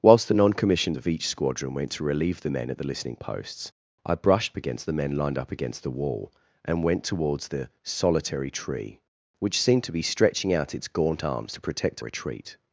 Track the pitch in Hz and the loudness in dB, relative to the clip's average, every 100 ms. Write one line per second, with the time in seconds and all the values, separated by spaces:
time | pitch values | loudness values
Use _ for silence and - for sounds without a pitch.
0 | 107 113 - 104 101 104 101 90 - 76 | 10 10 8 4 4 4 2 2 0 -2
1 | 87 80 - - 69 64 67 67 69 - | -2 -2 -4 -2 -2 -2 -4 -4 -6 -2
2 | 76 73 85 87 76 67 60 64 69 65 | -2 0 0 -2 -4 -4 -4 -6 -6 -6
3 | 62 58 - 50 - - - _ _ _ | -8 -8 -8 -8 -10 -12 -14 _ _ _
4 | - 85 98 98 - - - 60 - 76 | -4 2 6 6 4 -6 -6 -6 -4 -2
5 | 71 71 71 65 65 - 64 - 69 64 | 0 0 0 -2 -6 -6 -6 -6 -8 -4
6 | 71 55 50 _ _ _ - 85 82 90 | -4 -4 -8 _ _ _ -4 0 2 0
7 | - 92 76 73 - 71 65 _ - - | -2 -2 0 -2 -4 -8 -8 _ -10 0
8 | 90 80 - 71 69 - - 64 52 55 | 2 2 0 -6 -6 -8 -6 -6 -8 -14
9 | _ _ _ _ 101 - - 123 - 82 | _ _ _ _ -2 2 4 4 2 -4
10 | - - 110 - 95 85 71 - - - | -4 2 2 4 0 0 0 -6 -6 0
11 | 80 78 78 62 55 - - 73 - - | 0 0 -2 -4 -8 -8 -8 -2 -4 -4
12 | 57 - - 60 - - _ | -12 -8 -8 -10 -14 -20 _